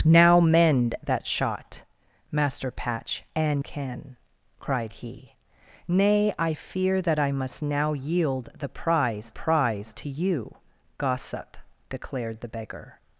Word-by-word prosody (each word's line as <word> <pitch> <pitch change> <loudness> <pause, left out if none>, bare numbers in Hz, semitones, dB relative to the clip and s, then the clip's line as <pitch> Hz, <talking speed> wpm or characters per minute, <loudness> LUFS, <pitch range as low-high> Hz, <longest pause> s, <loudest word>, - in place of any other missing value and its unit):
"Now 170 +2 +9
mend 160 -8 +5
that - - -1
shot, - - -2 0.5
Master 145 -3 0
Patch, 120 -2 -4
an 150 -2 +1
can," 135 -1 -8 0.4
cried 115 -5 -3
he. 120 +2 -13 0.5
"Nay, 205 +3 +4
I 165 -1 +1
fear 185 +4 -1
that 160 -4 +1
I 140 -1 +2
must 135 +1 -4
now 145 +1 0
yield 145 -3 -1
the 140 - -6
prize 120 -10 0
prize 115 -8 0
to 145 - -7
you, 160 - -2 0.4
gossip," 130 -2 -3 0.3
declared 115 -4 -6
the 120 - -7
beggar. 110 -1 -11
145 Hz, 125 wpm, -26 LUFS, 125-165 Hz, 0.5 s, Now